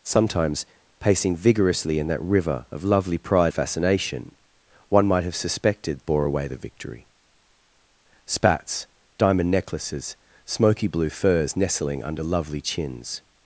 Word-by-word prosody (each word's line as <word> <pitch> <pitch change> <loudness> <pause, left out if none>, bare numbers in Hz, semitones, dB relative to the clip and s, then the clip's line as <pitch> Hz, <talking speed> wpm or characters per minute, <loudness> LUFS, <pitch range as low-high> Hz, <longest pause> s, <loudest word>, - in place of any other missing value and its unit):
Sometimes, 85 -9 +1 0.3
pacing 95 -2 +2
vigorously 90 -6 +3
in 75 - -3
that 80 -2 -2
river 85 -8 0
of - - -10
lovely 95 -3 +2
pride 85 -2 +2
fascination, 90 -6 -1 0.5
one 100 0 +6
might 90 -2 +2
have 90 -1 -6
suspected 100 - -1
bore 75 +3 0
away 70 0 -2
the 65 -1 -9
victory - - -13 1.2
spats, - - +1 0.3
diamond 95 -3 +3
necklaces, 95 -1 -3 0.3
smoky 110 -1 +2
blue 80 -4 -1
furs 80 0 +1
nestling 70 -1 0
under 80 +1 -6
lovely 80 -3 -3
chins... - - -5
85 Hz, 125 wpm, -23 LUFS, 75-95 Hz, 1.2 s, one